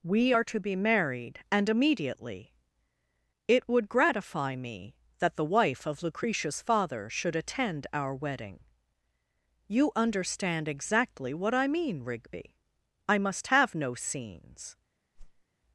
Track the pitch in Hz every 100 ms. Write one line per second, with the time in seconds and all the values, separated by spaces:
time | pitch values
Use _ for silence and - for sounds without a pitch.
0 | 170 214 247 233 226 220 202 190 214 226
1 | 151 123 120 - - 202 202 220 294 277
2 | 139 - 120 95 113 _ _ _ _ _
3 | _ _ _ _ - 247 - 240 208 247
4 | 330 214 - 165 135 131 123 104 101 _
5 | _ _ 175 - 156 214 190 127 156 147
6 | 170 - 233 208 156 - - 226 180 120
7 | 104 - 180 160 - - 240 156 - 147
8 | 139 131 139 127 104 92 - _ _ _
9 | _ _ _ _ _ _ _ 220 294 214
10 | 226 202 175 - 190 165 156 143 - 214
11 | 247 - 127 151 202 254 277 320 320 156
12 | 120 117 - 90 - _ _ _ _ _
13 | - 202 196 - - 269 254 165 135 123
14 | - 147 110 82 - - - - _ _
15 | _ - - _ _ _ _